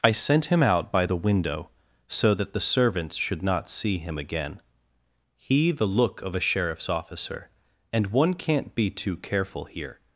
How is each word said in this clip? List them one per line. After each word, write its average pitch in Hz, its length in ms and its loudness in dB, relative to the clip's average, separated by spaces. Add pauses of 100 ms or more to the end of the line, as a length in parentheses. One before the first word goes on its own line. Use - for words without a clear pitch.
I 117 80 6
sent 151 340 2
him 170 180 2
out 90 300 2
by 92 140 4
the 92 120 0
window, 85 540 0 (380)
so - 280 2
that 95 180 -4
the 98 60 -2
servants 90 560 0
should - 260 -4
not 92 280 -2
see 101 280 0
him 82 200 -6
again. 76 440 -6 (720)
He 151 360 2
the 123 160 0
look 101 340 2
of 92 140 -6
a 92 40 0
sheriff's 87 480 -2
officer, - 640 -6 (420)
and 110 160 0
one 143 280 2
can't - 400 -2
be 104 160 2
too 90 260 -4
careful 95 480 -4
here. 73 340 -10 (160)